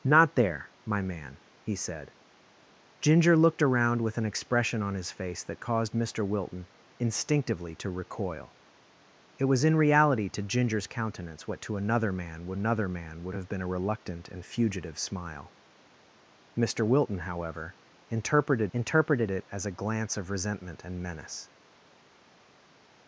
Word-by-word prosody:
"Not 155 +3 +8
there, 95 - +1
my 105 -2 -1
man," 80 -8 -7 0.2
he - - -3
said. - - -6 0.9
Ginger 165 +2 +7
looked 160 0 +5
around 120 -4 +4
with 110 0 -2
an 115 - 0
expression 120 +2 0
on 100 -1 -2
his 90 -1 -5
face 90 -2 -6
that - - -9
caused 115 -2 -1
Mister 115 -2 -1
Wilton 95 -3 -4 0.3
instinctively 115 - 0
to 100 - -6
recoil. 90 0 -7 0.8
It 135 - +1
was 135 -1 +4
in 155 0 +6
reality 150 -7 +6
to 100 - -5
Ginger's 110 0 0
countenance 100 - -7
what - - -6
to 105 - -5
another 110 +1 +1
man 85 -2 -7
would 95 +1 -6
another 110 +1 0
man 85 -2 -8
would 95 +2 -7
have 95 -2 -7
been 95 -2 -4
a 90 - -4
reluctant 90 -1 -4
and 90 -2 -12
fugitive 95 -9 -2
smile. 85 -7 -6 1.0
Mister 115 -1 +1
Wilton, 120 -5 +3
however, 85 -2 -7 0.3
interpreted 115 - +2
interpreted 125 -2 +3
it 95 -1 -3
as 100 +1 -5
a 100 - -3
glance 110 +4 -3
of 100 -3 -6
resentment 95 -4 -5
and 90 0 -8
menace. 85 -5 -9
105 Hz, 150 wpm, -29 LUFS, 90-120 Hz, 1.0 s, Not